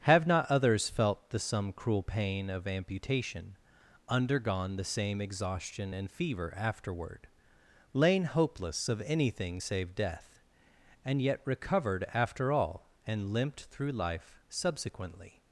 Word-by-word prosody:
Have 160 +2 +10
not 170 -2 +5
others 130 -6 +5
felt 105 -2 +1
the - - -1
some 100 -2 -1
cruel 105 +1 0
pain 100 -1 -2
of 95 0 -5
amputation, 95 +3 -3 0.5
undergone 120 -7 +1
the 95 - -4
same 100 0 -1
exhaustion 95 -1 -5
and 95 +1 -6
fever 130 - -3
afterward, 95 -5 -5 0.6
lain 175 +7 +6
hopeless 130 - +1
of 115 -3 0
anything 110 - 0
save 95 -1 -3
death, 95 -6 -4 0.6
and 135 +1 +1
yet 135 +1 +2
recovered 130 - 0
after 125 +3 +2
all, 145 - 0 0.2
and 105 -2 -2
limped 130 +5 -1
through 140 +1 -4
life 85 - -4
subsequently? - - -4
105 Hz, 130 wpm, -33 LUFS, 95-135 Hz, 0.6 s, Have